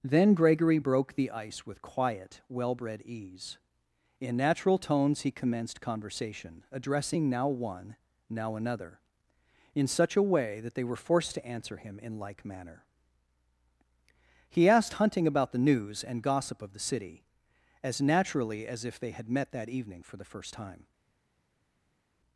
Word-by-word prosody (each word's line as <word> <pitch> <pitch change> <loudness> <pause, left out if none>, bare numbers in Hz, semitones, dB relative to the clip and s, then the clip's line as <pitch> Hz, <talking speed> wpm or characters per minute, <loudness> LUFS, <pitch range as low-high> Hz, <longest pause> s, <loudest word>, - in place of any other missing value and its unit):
Then 165 +10 +7
Gregory 165 -2 +6
broke 135 -2 +1
the 135 -2 -1
ice 110 -1 -10
with 100 -3 -14
quiet, 115 -8 -4
well 125 -1 -2
bred 115 -3 -9
ease. 95 -6 -12 0.6
In 125 -2 -4
natural 170 - +3
tones 145 -4 +1
he 140 - 0
commenced 120 -3 -4
conversation, 105 -5 -8
addressing 140 +3 -1
now 125 +2 0
one, 110 -6 -6 0.3
now 110 0 -5
another, 115 0 -6 0.7
in 140 -2 +2
such 170 +6 +2
a 200 - +6
way 135 - +1
that 115 +1 -10
they 130 - -3
were 120 0 -4
forced 170 +7 +1
to - - -8
answer 120 -2 -9
him 100 -3 -15
in 110 0 -11
like 100 -1 -12
manner. 90 -5 -14 1.6
He 170 +2 +6
asked 225 0 +6
Hunting 210 -5 +2
about 140 -4 +2
the 125 - -3
news 115 -7 +2
and 120 -2 -7
gossip 140 +1 -1
of 105 -2 -13
the 105 - -19
city 100 - -5 0.6
as 130 -1 -3
naturally 140 - +1
as 120 -1 -8
if 120 -2 -8
they 120 -2 -7
had 115 0 -13
met 135 +2 -1
that 110 - -7
evening 115 -8 -8
for - - -18
the - - -15
first - - -13
time. - - -14
125 Hz, 160 wpm, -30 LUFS, 110-145 Hz, 1.6 s, Then